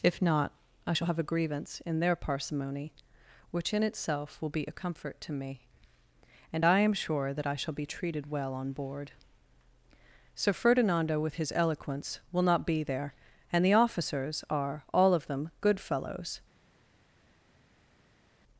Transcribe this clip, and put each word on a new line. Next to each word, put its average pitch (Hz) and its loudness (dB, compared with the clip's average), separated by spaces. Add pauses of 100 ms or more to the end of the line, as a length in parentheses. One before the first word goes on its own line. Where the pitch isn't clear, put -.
If - 4
not, 156 4 (360)
I 175 0
shall 170 0
have 165 0
a 160 0
grievance 151 -2
in 160 0
their 175 4
parsimony, 139 -4 (580)
which 170 -2
in 214 2
itself 151 -2
will 156 -2
be 151 -2
a 147 -10
comfort - -8
to - -8
me; 135 -6 (880)
and 165 2
I 180 6
am 214 4
sure 143 -2
that 143 -4
I 143 0
shall 147 -4
be 147 -4
treated 151 -6
well 139 -4
on 131 -4
board. 139 -6 (1200)
Sir - 0
Ferdinando 180 4
with 156 -2
his 156 -2
eloquence 151 -2 (140)
will 175 2
not 175 4
be 160 0
there, 143 -2 (380)
and 175 4
the 190 6
officers 156 0
are, 143 -2 (100)
all 185 6
of 160 -2
them, 143 -4 (100)
good 208 2
fellows. - -4 (2250)